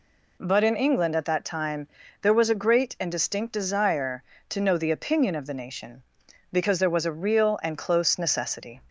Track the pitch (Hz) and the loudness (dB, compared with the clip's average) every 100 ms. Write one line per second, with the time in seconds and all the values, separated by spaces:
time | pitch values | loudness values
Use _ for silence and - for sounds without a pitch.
0 | _ _ _ _ 180 196 220 226 277 240 | _ _ _ _ 0 2 2 2 2 2
1 | 165 160 156 160 - 160 156 151 147 _ | 2 0 -2 -4 -4 -6 -4 -6 -10 _
2 | - _ 202 220 226 214 214 233 262 - | -20 _ 2 4 4 2 4 2 2 -4
3 | 180 165 - 202 233 214 190 202 208 156 | -4 -4 -2 -4 -4 -6 -2 0 2 2
4 | 135 127 _ - _ 196 202 170 156 156 | -2 -6 _ -20 _ -2 2 2 0 -2
5 | - 320 233 160 135 135 123 - 120 120 | 0 0 2 0 -6 -8 -10 -12 -14 -18
6 | _ _ _ _ _ 180 202 180 185 170 | _ _ _ _ _ 0 2 2 2 2
7 | 165 156 196 220 214 214 165 156 - 175 | 0 -2 2 4 4 0 -4 -6 0 2
8 | 170 - 170 - 123 - 98 - - | 2 0 -2 -2 -4 -8 -12 -18 -20